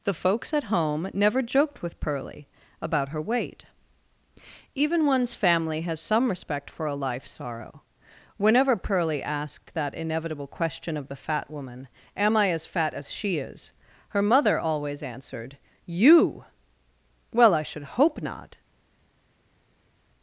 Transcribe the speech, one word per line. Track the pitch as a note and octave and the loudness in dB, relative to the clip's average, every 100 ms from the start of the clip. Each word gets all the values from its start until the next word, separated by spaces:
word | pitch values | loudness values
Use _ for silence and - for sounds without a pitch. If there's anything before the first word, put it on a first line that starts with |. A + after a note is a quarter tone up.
The | - | -2
folks | F3+ F#3 A3+ - | 0 0 0 0
at | D4+ | -2
home | A#3 G3 D#3 D3+ F#3 | 0 0 2 -2 -2
never | G3 G3+ A#3+ | 2 2 2
joked | A#3 C4 D4 - | 2 2 2 -2
with | E3+ - | -10 -4
Pearlie | - C#3+ B2+ - C#3+ _ _ _ | -4 -4 -6 -14 -18 _ _ _
about | E3+ D#3 C#3 | -2 -2 0
her | D3+ | -4
weight. | E3 A#3+ - - - _ _ _ _ _ _ - - - _ | -2 -2 -4 -10 -20 _ _ _ _ _ _ -20 -20 -20 _
Even | - C#4+ E4 | -2 0 2
one's | D4+ C4 A#3+ | 4 2 0
family | - F#3 E3+ D#3+ D#3 | 2 2 2 0 -2
has | E3+ D#3+ | -2 -4
some | - G#3+ B3+ | 0 2 2
respect | F3+ - C#3+ - | -2 -4 -8 -8
for | - D#3 | -6 -4
a | |
life | C#3+ C3+ B2 - | -2 -4 -4 -8
sorrow. | - C3+ A#2 G#2+ - _ _ _ - - - | -10 -8 -8 -12 -16 _ _ _ -20 -20 0
Whenever | G#3 A#3+ C4+ | 4 4 4
Pearlie | A3 - F#3+ E3 D3+ | 0 0 0 0 -2
asked | - D3 D3+ - - | -4 -4 -6 -10 -8
that | E3 D3 | -4 -4
inevitable | - D#3+ D#3+ D#3 D3 C#3 | -4 -4 -2 -4 -6 -8
question | - E3 - - D#3 | -4 -4 -2 -6 -6
of | C#3 | -6
the | |
fat | C#3+ - D3+ - | -10 -4 -4 -4
woman: | D3+ C3+ B2 C3 _ - - | -10 -10 -12 -16 _ -16 -2
"Am | G#3 | 2
I | A3 G3+ | 4 2
as | E3 | 0
fat | - F3+ D#3 | -2 -2 -2
as | - C#3+ | -4 -10
she | - G3+ E3 | -6 -2 -2
is?" | B2 - - _ _ - _ | -4 -10 -14 _ _ -20 _
her | G3+ | -2
mother | G3+ B3+ A#3+ D#3 | 4 4 4 0
always | D#3 D3+ D3 C#3+ | 0 -2 -4 -6
answered: | C#3+ A#2 - A#2 B2 - _ _ | -8 -10 -10 -10 -10 -14 _ _
"You! | - E3+ A#3+ E4+ F3+ - - _ _ _ _ _ _ _ _ | -8 4 8 8 6 -2 -18 _ _ _ _ _ _ _ _
Well, | A3+ A#3 | 6 6
I | D#3+ | 6
should | D3+ D3+ C#3+ | -2 -10 -8
hope | - D#4+ - | 2 2 2
not! | D3+ C#2+ - - _ _ _ _ _ _ _ _ _ _ _ _ _ _ _ _ | -6 -8 -14 -20 _ _ _ _ _ _ _ _ _ _ _ _ _ _ _ _